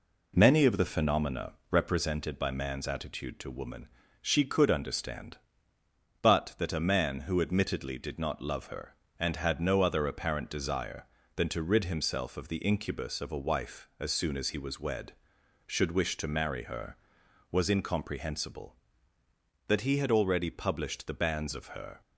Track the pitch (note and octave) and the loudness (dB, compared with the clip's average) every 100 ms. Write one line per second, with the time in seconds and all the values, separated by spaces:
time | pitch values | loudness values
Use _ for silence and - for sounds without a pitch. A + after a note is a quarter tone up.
0 | _ _ _ F2 A2+ D#3 C3+ F#2+ F2+ - | _ _ _ 8 8 10 6 6 0 2
1 | D2+ D2+ D2+ B1+ G1+ - _ F2+ - E2+ | 2 2 0 -4 -8 -12 _ 2 4 0
2 | D#2+ D2+ D#2 C#2 C#2 C2+ C#2 C#2 C2+ C2+ | 0 -2 -4 -4 -4 -2 -4 -4 -4 -6
3 | - - B1+ A#1 C#2 B1+ C2 A#1 - _ | -8 -8 -10 -8 -10 -8 -8 -10 -14 _
4 | _ _ - D3 C#3 - C#3+ D#2 B1+ - | _ _ 0 2 2 4 4 4 0 -6
5 | - A1+ - - _ _ _ _ _ _ | -8 -10 -12 -18 _ _ _ _ _ _
6 | _ _ - F#2 - - E2+ E2 E2+ G2 | _ _ 6 6 2 -6 -2 0 2 2
7 | D2+ C2+ D2 F2+ D#2 F#2 G2 E2+ C2+ C2 | 2 -2 0 0 2 2 2 -2 -4 -8
8 | D2 C#2+ D#2+ - C#2+ C2+ - G1+ G1+ _ | -8 -4 -4 -4 -4 -4 -6 -12 -12 _
9 | _ _ E2+ D#2+ E2 D2+ F2 G2 F2+ D#2+ | _ _ -2 0 0 0 2 4 4 2
10 | D2 - E2 D2+ C2+ D2+ C#2 C2+ G#1+ - | -2 -2 -4 -2 -4 -6 -4 -4 -4 -10
11 | - _ _ - E2 E2+ D#2+ G#2+ F2+ E2 | -16 _ _ -4 -2 -2 2 2 2 -2
12 | - C2 C2 - C#2 E2 G2 G#2+ - - | -2 -4 -6 -8 -6 -4 0 0 0 -6
13 | B1 - D2 D2+ C#2 D2 A#1+ - - _ | -6 -6 -6 -4 0 -2 -2 -14 -20 _
14 | D2 - E2 C#2 C2+ D2 C#2 - D2 A#1+ | -6 -2 -2 -2 -4 -6 -8 -6 -6 -6
15 | - - _ _ _ _ - - F2+ F2 | -10 -18 _ _ _ _ -8 0 2 2
16 | E2+ - D2+ D#2 D#2 B1+ A1+ A#1 G#1 - | 0 -2 -2 0 -2 -4 -6 -8 -8 -14
17 | _ _ _ _ _ F2+ F2 G2+ - E2 | _ _ _ _ _ 0 2 0 0 -4
18 | - C#2 D#2 D2 - - G1+ _ _ _ | -4 -6 -6 -6 -8 -10 -16 _ _ _
19 | _ _ _ _ _ _ - G#2 B2 C#3 | _ _ _ _ _ _ 0 0 2 0
20 | C3+ A2 F#2+ F2+ E2+ - G2 E2+ D2 - | 4 4 6 2 0 -2 -2 -2 -4 -6
21 | - C#2+ E2 D#2 D2+ D2+ - G1+ G1+ G1+ | -8 -2 0 0 -4 -6 -10 -12 -12 -14
22 | _ | _